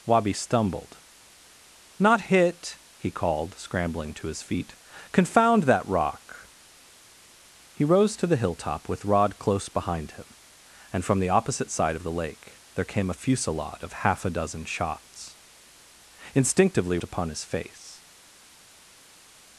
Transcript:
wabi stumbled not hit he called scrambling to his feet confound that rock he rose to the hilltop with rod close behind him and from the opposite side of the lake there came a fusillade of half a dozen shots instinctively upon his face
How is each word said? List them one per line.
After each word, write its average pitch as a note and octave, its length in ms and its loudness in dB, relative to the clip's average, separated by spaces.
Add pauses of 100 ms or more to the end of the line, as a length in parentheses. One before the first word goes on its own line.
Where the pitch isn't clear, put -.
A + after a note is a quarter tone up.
wabi A2+ 280 4
stumbled - 640 -2 (1000)
not G#3+ 220 4
hit F3+ 580 0 (160)
he - 160 -4
called E2 460 -2
scrambling E2 580 -4
to - 120 -10
his D#2 140 -8
feet - 340 -6 (360)
confound A3+ 520 4
that A2+ 240 4
rock - 640 -2 (1200)
he - 140 -2
rose G3 320 4
to F#3 100 -2
the E3+ 100 4
hilltop E2+ 520 -4
with F#2+ 160 -4
rod G2+ 340 4
close G2 300 0
behind E2+ 420 -4
him - 260 -20 (540)
and F#2 140 -4
from G2+ 140 2
the F#2 100 0
opposite - 420 0
side D#2+ 240 0
of D#2+ 100 -8
the E2+ 80 -6
lake E2 480 -8 (160)
there F#2 100 -2
came F#2+ 260 -2
a - 80 -8
fusillade D#2+ 640 -4
of - 180 -14
half F#2+ 240 0
a F#2+ 60 0
dozen D#2+ 340 -6
shots - 720 -8 (1000)
instinctively A#2 680 2
upon F2 260 -6
his - 160 -10
face - 580 -10 (1600)